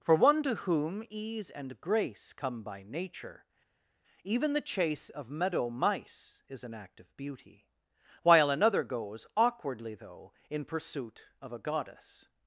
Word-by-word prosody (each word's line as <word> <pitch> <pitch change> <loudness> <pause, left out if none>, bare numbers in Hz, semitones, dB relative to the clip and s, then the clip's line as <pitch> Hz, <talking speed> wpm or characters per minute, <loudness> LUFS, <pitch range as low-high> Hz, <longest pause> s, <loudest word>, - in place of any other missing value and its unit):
For 160 - +7
one 295 - +7
to 265 -5 +1
whom 175 +3 -1
ease 215 -2 -4
and 135 -2 -10
grace 190 - -1
come 130 -5 -5
by 100 -1 -10
nature, 175 - -8 0.8
even 245 +9 +1
the 295 - +2
chase 175 - +2
of 140 -5 -10
meadow 160 -4 0
mice 120 +1 -1
is 130 -2 -5
an 115 - -9
act 100 -4 -14
of - - -23
beauty, 140 -1 -11 0.5
while 165 -4 +9
another 200 +10 +4
goes 110 -3 -6
awkwardly 140 - +1
though - - -17 0.2
in 150 0 -4
pursuit 150 -7 -3
of 130 -2 -12
a 120 - -7
goddess. 150 +1 -6
150 Hz, 150 wpm, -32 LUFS, 125-205 Hz, 0.8 s, while